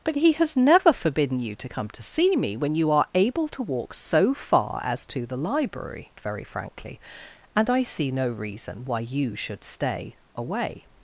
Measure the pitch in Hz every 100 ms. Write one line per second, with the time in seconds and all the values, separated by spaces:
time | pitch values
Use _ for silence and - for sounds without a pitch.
0 | - 285 320 302 320 262 254 359 - -
1 | 160 143 139 127 117 104 123 - 107 -
2 | - - 359 339 123 107 143 156 160 147
3 | - 185 214 285 302 - 208 127 - -
4 | - 160 208 269 - 143 107 - - 123
5 | - 131 120 127 170 294 269 - - -
6 | - - 104 104 - 101 98 - - -
7 | - - - - _ 208 220 254 247 -
8 | 139 131 127 110 107 101 - - 127 117
9 | 117 139 131 - - 101 - - 143 104
10 | - - _ - 120 214 214 - - _